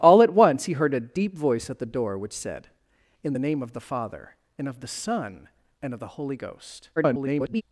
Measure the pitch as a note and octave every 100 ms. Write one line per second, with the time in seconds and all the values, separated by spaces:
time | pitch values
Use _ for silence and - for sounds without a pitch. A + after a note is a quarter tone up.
0 | E3+ G3+ A#3 F#3 G#3 C3+ - C#3+ D3+ C3
1 | A#2 F3+ G#3 F3+ D3 A#2 - C3 A#2 C3
2 | A2 G2 G#2 - G#2 C#2+ - _ _ _
3 | _ _ D3+ B2+ C#3+ D3+ A#2+ A#2+ - B2+
4 | A2 D2 - _ _ - C#3 B2 B2 -
5 | - A#3 A2 F2+ C#2+ _ _ _ C#3 A#2
6 | A2 - C#3+ C3 B2 - - - _ -
7 | D#3 C3 C3+ C#3+ - A3+ -